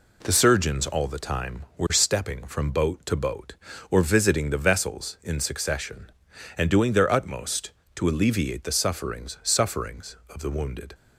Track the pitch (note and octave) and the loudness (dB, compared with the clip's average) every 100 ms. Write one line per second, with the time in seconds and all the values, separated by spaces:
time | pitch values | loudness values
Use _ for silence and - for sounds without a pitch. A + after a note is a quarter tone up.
0 | _ _ - F#2+ A#2+ A#2 D#2+ C#2 C#2 D#2+ | _ _ 0 4 6 6 2 -2 -2 -2
1 | C#2 C2+ - C2+ B1+ B1 C#2+ - F2 - | -4 -6 -6 -6 -6 -10 -14 -4 0 2
2 | - G2+ F#2 C2 B1+ - D2 C#2 D#2 - | 2 0 -2 -10 -8 -2 0 2 0 -2
3 | - D#2 C#2+ - - - - - - F#2+ | -4 -2 -2 -4 -14 -20 -18 -18 2 2
4 | D#2+ G#2+ G2+ E2 D2 C#2+ E2+ G2 - B1 | 6 4 4 2 0 2 2 2 -2 -6
5 | - - - D#2 - - - C#2+ - - | -12 -12 -4 -4 -4 -4 -4 -4 -6 -12
6 | - _ _ - - - E2+ G2 A#2+ G#2 | -18 _ _ -20 -14 -2 4 4 6 4
7 | F#2 B2+ E2+ B1+ - - - _ _ - | 4 2 0 -8 -6 -6 -6 _ _ -2
8 | F2 D#2 A2 G#2+ C#2 B1 - - G2 F2 | 0 4 2 2 -2 -4 -4 0 0 -2
9 | C#2 A#1 B1+ - - - A2+ - A1+ B1+ | -6 -8 -12 -8 0 2 2 -2 -6 -10
10 | - - - - D2 D2+ C#2+ B1 - - | -16 -18 -16 -8 -4 -4 -4 -6 -12 -18
11 | _ | _